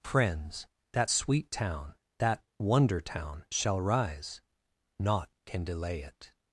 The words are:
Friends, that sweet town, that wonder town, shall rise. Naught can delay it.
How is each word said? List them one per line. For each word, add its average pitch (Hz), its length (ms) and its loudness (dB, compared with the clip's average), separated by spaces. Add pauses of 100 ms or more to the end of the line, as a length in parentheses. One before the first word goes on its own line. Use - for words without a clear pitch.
Friends, 85 640 0 (240)
that 120 180 2
sweet - 440 0
town, 78 420 -4 (260)
that 113 240 0 (140)
wonder 107 420 4
town, 80 520 -8
shall 98 280 0
rise. 95 640 -2 (580)
Naught 98 300 0 (160)
can 90 200 -6
delay 85 380 -4
it. - 300 -20 (200)